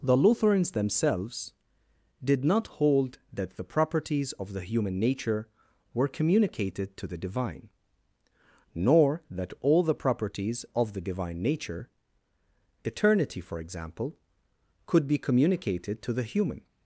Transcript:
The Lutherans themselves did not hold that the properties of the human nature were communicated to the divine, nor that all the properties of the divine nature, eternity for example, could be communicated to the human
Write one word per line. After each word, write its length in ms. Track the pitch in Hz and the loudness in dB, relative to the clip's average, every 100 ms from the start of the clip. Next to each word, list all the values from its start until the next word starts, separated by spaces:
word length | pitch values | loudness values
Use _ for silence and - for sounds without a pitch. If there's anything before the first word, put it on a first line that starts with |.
The 140 | 131 127 | 4 4
Lutherans 540 | 180 233 214 196 175 | 6 4 4 4 2
themselves 800 | 110 104 - 151 92 110 - - _ _ _ _ _ _ _ | 0 -2 0 0 0 -4 -10 -16 _ _ _ _ _ _ _
did 200 | 131 139 | 0 2
not 380 | 139 208 214 - | 4 0 -2 0
hold 380 | 147 139 131 - _ | 4 4 0 -6 _
that 200 | 107 92 | -6 -6
the 120 | - | -6
properties 680 | - 151 156 165 - 147 135 | -4 0 0 0 0 -2 -2
of 200 | - 101 | -6 -6
the 80 | 95 | -6
human 380 | 92 113 104 92 | -2 -2 0 0
nature 480 | 113 131 117 107 113 _ _ _ _ | 0 0 -2 -2 -4 _ _ _ _
were 140 | 117 139 | -2 -2
communicated 880 | - 160 202 208 - 98 - 98 - | 0 2 4 2 0 -4 -4 -8 -6
to 100 | 87 | -10
the 120 | 85 | -6
divine, 500 | 92 110 120 85 104 _ _ _ _ _ _ _ _ _ _ | -4 -2 -4 -6 -16 _ _ _ _ _ _ _ _ _ _
nor 480 | 82 98 165 139 160 _ | -2 4 4 4 0 _
that 240 | 90 92 - | -8 -8 -2
all 220 | 131 160 | 2 2
the 100 | 160 | 2
properties 720 | - 135 120 101 - 101 120 - | 0 -2 -2 -4 -4 -4 -6 -4
of 180 | 120 113 | -2 -2
the 80 | 101 | -4
divine 420 | 90 90 87 85 | -6 -6 -6 -2
nature, 480 | 107 156 - 85 123 _ _ _ _ _ _ _ _ _ | -2 -2 -6 -10 -12 _ _ _ _ _ _ _ _ _
eternity 580 | 117 - 208 214 143 - | -8 2 4 4 2 -4
for 180 | - 85 | -8 -8
example, 580 | 82 90 82 - 127 - _ _ _ _ _ _ - | -8 -8 -10 -6 -8 -8 _ _ _ _ _ _ 0
could 180 | 170 | 2
be 140 | 139 143 | 2 -2
communicated 840 | - 123 156 180 - 87 - 110 | 2 2 4 2 -2 -4 -4 -8
to 120 | - | -4
the 100 | 120 | -4
human 380 | 117 202 180 - _ _ | -2 -2 -2 -4 _ _